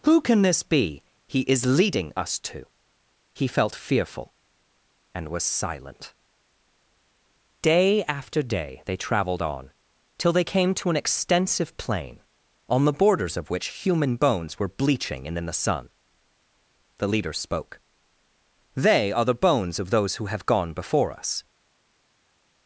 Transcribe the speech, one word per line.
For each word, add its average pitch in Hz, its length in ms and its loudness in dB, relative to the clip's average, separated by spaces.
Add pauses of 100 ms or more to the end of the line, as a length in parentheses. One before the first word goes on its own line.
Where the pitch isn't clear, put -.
who 320 180 6
can 226 200 4
this 185 220 2
be 92 400 0 (240)
he 131 140 0
is 127 240 2
leading 127 500 2
us - 240 -6
to?' - 260 -12 (680)
He 135 140 -2
felt 113 280 0
fearful - 580 -2 (800)
and 82 140 -6
was 82 160 -4
silent. 69 680 -8 (1500)
Day 185 420 4
after 143 380 -4
day 85 440 -6
they 95 100 -2
traveled 90 460 -2
on, 69 300 -6 (460)
till 170 140 2
they 170 120 2
came 185 320 0
to - 160 -2
an 160 60 0
extensive - 800 -2
plain, 73 440 -6 (480)
on 127 160 4
the 147 80 4
borders 151 440 2
of 80 140 -8
which - 320 -6
human 151 340 0
bones 101 420 0
were 101 100 -2
bleaching 123 580 -2
and 82 100 -6
in 85 100 -4
the 85 60 -4
sun. 78 360 -4 (1080)
The 104 100 -2
leader 101 240 0
spoke: - 480 -8 (920)
'They 131 380 2
are 117 120 2
the 120 100 2
bones 113 440 2
of 92 120 -6
those 104 260 2
who 110 100 -6
have 98 200 -6
gone 90 260 2
before 95 400 0
us. - 320 -8 (1200)